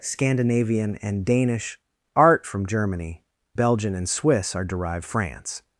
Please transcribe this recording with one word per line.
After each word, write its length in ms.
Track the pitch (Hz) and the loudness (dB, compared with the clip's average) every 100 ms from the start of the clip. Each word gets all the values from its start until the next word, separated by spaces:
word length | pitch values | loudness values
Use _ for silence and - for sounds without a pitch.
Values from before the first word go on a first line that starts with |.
Scandinavian 960 | - - 135 131 120 120 113 110 107 101 | -8 -2 0 2 2 2 2 0 0 -4
and 260 | 104 101 | -4 -2
Danish 540 | 95 123 127 117 - - _ _ _ | 2 2 2 -2 -6 -14 _ _ _
art 280 | - 160 160 - | 4 6 6 0
from 200 | 101 95 | -6 -2
Germany, 580 | 110 104 90 82 82 _ _ _ | -2 -2 -4 -6 -12 _ _ _
Belgian 420 | - 120 117 104 | -2 2 2 0
and 140 | 92 90 | -2 -4
Swiss 460 | - 151 120 - | 0 2 2 0
are 100 | 92 | -4
derived 400 | 92 92 87 87 | -4 -4 -4 -6
France. 640 | - 117 90 57 - - _ | -4 -4 -4 -6 -12 -14 _